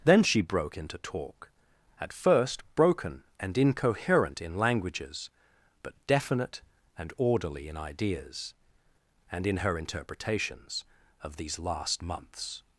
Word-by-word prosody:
Then 180 +8 +10
she 115 - +5
broke 85 - -2
into - - -9
talk, - - -10 0.5
at - - -7
first 125 +2 +4
broken 95 - +4 0.2
and 95 -1 -5
incoherent 130 -4 +3
in 85 0 -9
languages, 110 -3 -1 0.5
but - - -11
definite 140 -2 +1 0.4
and 80 -2 -9
orderly 90 - 0
in 80 0 -11
ideas, 75 +6 -5 0.8
and 90 +2 -4
in 100 -2 +1
her 90 -2 0
interpretations 80 -1 -4 0.4
of 75 -1 -11
these 75 -2 -5
last - - -2
months. - - -8
95 Hz, 120 wpm, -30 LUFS, 80-125 Hz, 0.8 s, Then